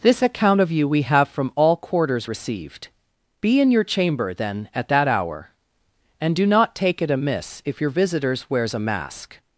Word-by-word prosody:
This 245 +2 +4
account 215 -5 +3
of 185 -3 +1
you 155 -3 +1
we 150 0 +1
have 140 +1 +4
from 140 -2 -4
all 155 +3 +4
quarters 155 - -2
received. 105 - -9 0.5
Be 235 +6 +3
in 265 -2 +5
your 220 -2 +4
chamber, 165 - -1
then, 105 +2 -6
at 125 +2 -6
that 140 0 +4
hour, 90 -10 -2 0.7
and 165 +2 -1
do 195 - +3
not 215 +3 +4
take 180 -2 -1
it 165 -3 -1
amiss 140 -1 -3
if 140 - -6
your 150 -1 -1
visitors 150 -7 -1
wears 120 -3 -1
a 115 - -4
mask." 105 -2 -6
145 Hz, 190 wpm, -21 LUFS, 125-185 Hz, 0.7 s, in